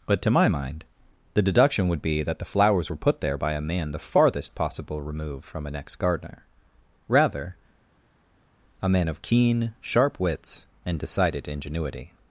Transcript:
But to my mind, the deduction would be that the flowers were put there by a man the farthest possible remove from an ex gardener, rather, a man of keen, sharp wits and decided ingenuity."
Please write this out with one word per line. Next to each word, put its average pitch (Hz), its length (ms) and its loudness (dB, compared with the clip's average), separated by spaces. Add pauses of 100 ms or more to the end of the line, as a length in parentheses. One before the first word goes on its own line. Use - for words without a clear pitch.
But 101 180 0
to 110 80 2
my 165 160 4
mind, 73 380 -2 (480)
the 104 80 4
deduction 98 460 4
would 82 140 0
be 76 220 0
that 80 160 -2
the - 60 -6
flowers 98 460 2
were 80 80 -6
put - 240 0
there 71 160 -2
by 73 180 -2
a 76 80 -2
man 78 300 -2
the 76 80 -8
farthest - 560 0
possible 76 460 -4
remove 76 440 -8
from 76 220 -10
an 71 80 -8
ex 71 200 -10
gardener, - 500 -4 (640)
rather, 95 500 0 (1200)
a 95 80 0
man 92 180 4
of 78 160 -6
keen, 117 580 2
sharp - 380 0
wits - 480 -4 (180)
and 85 140 -2
decided 73 480 0
ingenuity." 71 680 -6 (180)